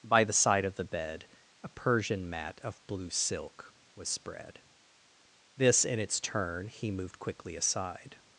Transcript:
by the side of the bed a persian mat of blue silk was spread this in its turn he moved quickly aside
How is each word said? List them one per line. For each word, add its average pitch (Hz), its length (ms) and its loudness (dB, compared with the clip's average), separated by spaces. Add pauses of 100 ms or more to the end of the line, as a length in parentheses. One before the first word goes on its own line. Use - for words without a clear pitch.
by 113 200 8
the 104 100 2
side 101 320 6
of 92 100 -2
the 90 100 -4
bed 80 420 -6 (360)
a - 60 -12
persian 104 580 0
mat 82 360 -6
of 113 240 -10
blue 92 240 -6
silk - 600 -4 (240)
was 82 140 -8
spread - 540 -8 (960)
this 127 260 6
in 113 160 0
its - 220 -2
turn 92 480 -2
he - 200 -6
moved 92 300 -6
quickly 87 380 -8
aside - 580 -4 (220)